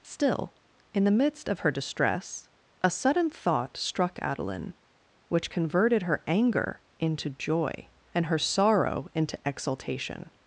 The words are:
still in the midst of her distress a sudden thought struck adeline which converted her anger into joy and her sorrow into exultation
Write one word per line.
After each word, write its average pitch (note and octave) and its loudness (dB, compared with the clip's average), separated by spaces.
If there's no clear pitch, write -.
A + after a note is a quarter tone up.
still - 0
in G3 4
the G3+ 6
midst D4 0
of F#3 -2
her D#3+ 2
distress C3+ -2
a F#3 4
sudden D#4 0
thought C#3 -2
struck - -2
adeline F#2+ -4
which E3+ 0
converted F#3 2
her E3+ 0
anger G#3+ 2
into D#3+ 0
joy - -4
and E3+ 0
her D#3 0
sorrow G3 2
into D#3+ -2
exultation - -6